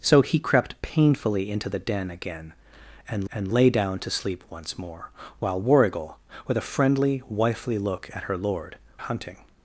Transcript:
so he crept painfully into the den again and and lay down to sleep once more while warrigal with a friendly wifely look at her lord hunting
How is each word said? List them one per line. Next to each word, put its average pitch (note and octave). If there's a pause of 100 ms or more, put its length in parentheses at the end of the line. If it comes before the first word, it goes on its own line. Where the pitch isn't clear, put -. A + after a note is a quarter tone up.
so C#3+
he D3+
crept -
painfully G#2+
into G#2
the G2
den F#2+
again E2 (540)
and G2+
and G2+
lay B2
down G2
to -
sleep F#2+
once E2
more E2+ (280)
while F#2+
warrigal G#2 (280)
with A#2
a A2
friendly C#3
wifely A2
look G2
at F#2
her G2
lord F2+ (240)
hunting - (280)